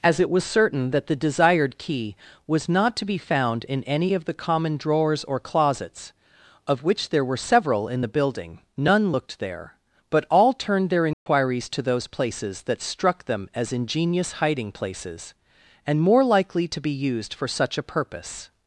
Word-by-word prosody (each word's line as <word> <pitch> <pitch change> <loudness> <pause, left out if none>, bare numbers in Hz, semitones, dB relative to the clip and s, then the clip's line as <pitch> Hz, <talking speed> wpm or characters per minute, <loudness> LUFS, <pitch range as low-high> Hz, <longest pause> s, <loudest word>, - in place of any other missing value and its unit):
As 170 0 +5
it 180 - +3
was 185 +1 +2
certain 145 - +2
that 145 0 0
the 160 - 0
desired 155 -1 +3
key 115 - -6 0.3
was 160 +1 -1
not 200 +7 +3
to 220 - -2
be 200 -3 -3
found 120 -5 0
in 135 -1 -4
any 155 +8 0
of 185 -4 -2
the 170 - -4
common 160 -2 -1
drawers 155 +2 +1
or 135 -2 -3
closets, 145 -5 -1 0.6
of 140 -1 0
which 195 +6 0
there 150 -5 +2
were 130 0 -3
several 125 - +2
in 125 +1 -4
the 120 - -1
building, 110 - -3 0.2
none 195 +7 +4
looked 130 -7 -4
there, - - -9 0.3
but 155 -1 +2
all 245 +6 +7
turned 195 -6 0
their 170 -3 +2
inquiries 135 -5 0
to - - -4
those 125 -3 -1
places 100 -5 -5
that - - -3
struck 180 -1 -1
them 100 -3 -5
as 120 +1 -4
ingenious 165 +9 -1
hiding 150 -9 -1
places, 95 -3 -10 0.5
and 150 +1 +1
more 215 +11 +6
likely 190 -7 +2
to 160 0 -6
be 150 0 -2
used 130 -7 -4
for - - -5
such - - -1
a - - -3
purpose. - - -7
150 Hz, 185 wpm, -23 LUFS, 125-175 Hz, 0.6 s, all